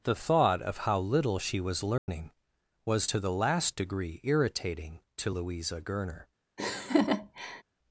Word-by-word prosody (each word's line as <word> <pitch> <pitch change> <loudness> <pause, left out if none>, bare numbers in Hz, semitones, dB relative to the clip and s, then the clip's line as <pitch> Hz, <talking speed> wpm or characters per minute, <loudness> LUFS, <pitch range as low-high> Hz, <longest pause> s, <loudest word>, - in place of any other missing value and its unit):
The - - +2
thought - - +4
of - - -5
how 105 -2 +2
little 110 - +2
she 95 +3 -1
was 90 0 -2
learning 95 -8 -3 0.5
was 110 -3 +2
to 110 - +2
the 95 -2 -2
last 155 - +2
degree 95 -3 -5
irritating 90 - 0 0.2
to 110 - -2
Louisa 85 -3 -4
Gurner. 90 -1 -6
95 Hz, 130 wpm, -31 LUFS, 85-110 Hz, 0.5 s, thought